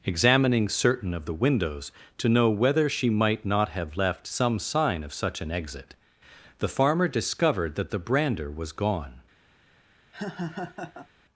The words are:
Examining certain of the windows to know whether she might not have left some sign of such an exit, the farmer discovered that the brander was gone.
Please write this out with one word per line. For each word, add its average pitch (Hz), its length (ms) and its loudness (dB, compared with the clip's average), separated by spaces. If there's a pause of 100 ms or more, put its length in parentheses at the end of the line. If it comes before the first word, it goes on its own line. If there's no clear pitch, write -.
Examining 120 640 4
certain 120 460 0
of 80 120 -6
the 82 80 -4
windows 82 580 0 (260)
to - 100 0
know 117 220 6
whether 139 400 2
she 127 200 0
might 107 360 2
not 104 240 2
have 82 300 -6
left 92 300 0
some 120 300 0
sign 113 460 -2
of 73 100 -10
such - 280 -4
an 80 100 -6
exit, 73 440 -8 (640)
the 101 100 0
farmer 160 400 2
discovered 107 680 0
that 95 160 -4
the 101 80 -2
brander 113 500 0
was 80 220 -6
gone. 78 500 -2 (2250)